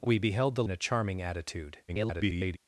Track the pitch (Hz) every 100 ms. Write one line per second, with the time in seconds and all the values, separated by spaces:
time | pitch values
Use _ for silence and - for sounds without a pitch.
0 | 120 113 110 101 135 123 110 90 - 120
1 | 104 92 90 85 80 87 76 - - 87
2 | 110 85 101 87 92 87